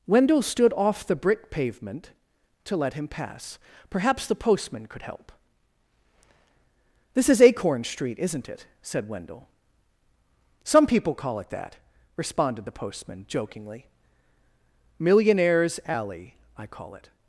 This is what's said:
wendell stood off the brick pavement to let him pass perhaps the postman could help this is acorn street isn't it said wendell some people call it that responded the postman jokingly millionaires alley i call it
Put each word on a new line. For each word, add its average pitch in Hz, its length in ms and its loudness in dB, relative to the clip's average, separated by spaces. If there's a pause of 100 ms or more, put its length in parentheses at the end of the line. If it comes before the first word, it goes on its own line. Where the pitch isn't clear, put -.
wendell 262 340 6
stood - 320 2
off 202 320 -2
the 180 100 0
brick 190 340 -2
pavement 120 600 -6 (540)
to 208 100 -4
let 139 180 -2
him 147 140 -8
pass - 500 -12 (320)
perhaps 254 380 -2
the 220 80 0
postman 175 520 -2
could - 140 -16
help - 300 -14 (1800)
this 262 160 2
is 247 120 6
acorn 180 420 6
street 120 360 -8
isn't 160 300 -6
it - 180 -16 (140)
said 113 280 -8
wendell 107 400 -14 (1120)
some 302 240 6
people 185 280 0
call 120 240 -4
it 92 100 -12
that 92 280 -12 (380)
responded 127 520 -4
the 113 60 -10
postman 95 560 -12
jokingly 110 600 -8 (1120)
millionaires 175 880 4
alley 104 520 -8 (200)
i 110 100 -14
call 95 280 -16
it - 140 -20 (200)